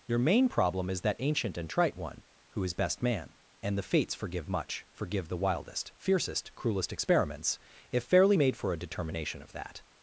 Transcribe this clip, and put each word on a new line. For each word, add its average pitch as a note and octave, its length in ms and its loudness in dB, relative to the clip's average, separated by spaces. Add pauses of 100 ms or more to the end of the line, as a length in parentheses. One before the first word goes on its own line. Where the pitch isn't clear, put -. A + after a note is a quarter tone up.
Your A#2+ 120 2
main G#3+ 300 4
problem F#2 400 2
is F#2 120 -2
that G#2+ 180 2
ancient C3 380 -2
and E2 120 -4
trite F3 260 2
one, D#2+ 280 -8 (260)
'Who G2+ 140 -2
is F2+ 100 -2
best - 280 -2
man?' A2+ 340 -2 (260)
and G2+ 160 -2
the G2 60 -2
Fates - 320 0
forgive F2 340 -6
much, - 420 -4
forgive F#2 360 -4
the F2+ 100 -4
wildest, E2+ 580 -2
fiercest, - 600 -2
cruelest G2+ 360 -2
experiments, E2+ 680 0 (320)
if B2 120 0
fairly F#3+ 340 6
made C3+ 220 4
for F#2+ 160 -2
a E2 60 -2
determination D#2+ 640 -6
of - 100 -18
that. - 300 -10 (200)